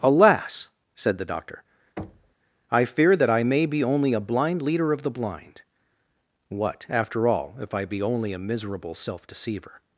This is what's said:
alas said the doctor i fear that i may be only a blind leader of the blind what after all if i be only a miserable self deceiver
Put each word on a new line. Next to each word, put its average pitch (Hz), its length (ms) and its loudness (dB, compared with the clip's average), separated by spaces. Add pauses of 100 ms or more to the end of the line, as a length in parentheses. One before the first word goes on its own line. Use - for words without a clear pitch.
alas 147 640 6 (280)
said 95 240 0
the 98 60 -6
doctor - 380 -8 (1080)
i 120 140 4
fear 165 300 4
that 139 140 2
i 113 140 2
may 139 240 2
be 147 160 -2
only 135 300 2
a 110 80 0
blind 139 420 -2
leader 156 300 0
of 139 100 -4
the 139 80 -2
blind 92 500 -8 (880)
what 101 400 -4
after 117 380 0
all 87 320 0
if 110 160 -8
i 101 100 -2
be 98 160 -6
only 110 320 -2
a 92 60 -8
miserable 101 560 -6
self - 320 -10
deceiver - 540 -10 (180)